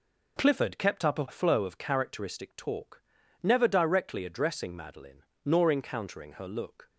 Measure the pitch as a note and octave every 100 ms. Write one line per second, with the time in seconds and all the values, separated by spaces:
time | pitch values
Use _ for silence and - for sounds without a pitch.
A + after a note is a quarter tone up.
0 | _ _ _ - C#4 C#4 G#2 - F#3+ G3+
1 | D#3 C#3+ C3+ - F3 B2 F#2+ - - C3+
2 | B2+ - G2 - G2+ - - F#2+ - -
3 | _ _ _ _ F3+ A#3+ A#3 F#3 E3 F#3
4 | - G#2 F2+ E2 D#3 - F#2+ F2 D#2 D2+
5 | C#2 C2+ _ _ C#3+ E3+ E3+ C#3+ - B2
6 | G2+ E2 D2 - F#2+ A2 F#2+ - -